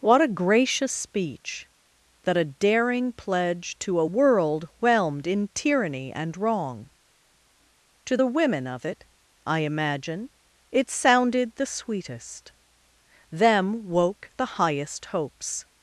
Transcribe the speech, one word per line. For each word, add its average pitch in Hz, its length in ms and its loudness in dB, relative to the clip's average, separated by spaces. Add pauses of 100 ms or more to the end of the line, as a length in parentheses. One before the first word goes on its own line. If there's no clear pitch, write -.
What 233 180 8
a 320 80 6
gracious 220 640 2
speech, - 760 -8 (540)
that 180 120 0
a 170 80 2
daring 233 680 0
pledge 175 680 -2
to 180 200 -2
a 160 60 4
world 170 680 2 (100)
whelmed 175 480 2
in 202 220 -2
tyranny 160 640 -2
and 160 240 -8
wrong! 165 520 -4 (1160)
To 262 100 0
the 262 120 2
women 240 400 0
of 127 180 -10
it, 180 220 -8 (400)
I 160 140 0
imagine, 151 680 -4 (440)
it 262 180 0
sounded 247 680 2
the 269 120 -4
sweetest, - 840 -10 (760)
them 208 580 2
woke 175 480 0
the - 220 -6
highest 147 480 -2
hopes. - 600 -8 (160)